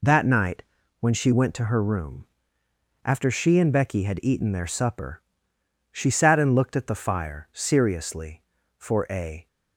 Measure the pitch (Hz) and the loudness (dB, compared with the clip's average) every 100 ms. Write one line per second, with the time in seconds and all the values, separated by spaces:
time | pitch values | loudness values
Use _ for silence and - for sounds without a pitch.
0 | 131 151 131 120 92 - _ _ _ _ | 4 2 4 2 0 -6 _ _ _ _
1 | 117 113 131 120 127 - 113 117 101 104 | -2 0 2 2 0 -2 -2 0 0 -2
2 | 73 65 - _ _ _ _ _ _ _ | -6 -12 -18 _ _ _ _ _ _ _
3 | - 135 131 - 165 175 165 135 135 107 | -4 0 0 0 2 4 4 2 0 -2
4 | 98 90 127 127 110 95 85 - 123 - | -2 -2 -2 0 0 -2 -4 -2 -4 -4
5 | 67 71 _ _ _ _ _ _ _ - | -12 -12 _ _ _ _ _ _ _ -4
6 | 139 - 160 156 143 123 131 139 - 107 | -2 4 4 4 4 2 2 -4 -6 -6
7 | - 92 80 73 - - - 147 117 85 | -4 -4 -6 -12 -16 -10 0 2 2 -2
8 | - 80 78 78 _ _ _ _ - 110 | -8 -10 -12 -16 _ _ _ _ -4 -2
9 | - 95 82 78 _ _ _ | -2 -6 -8 -10 _ _ _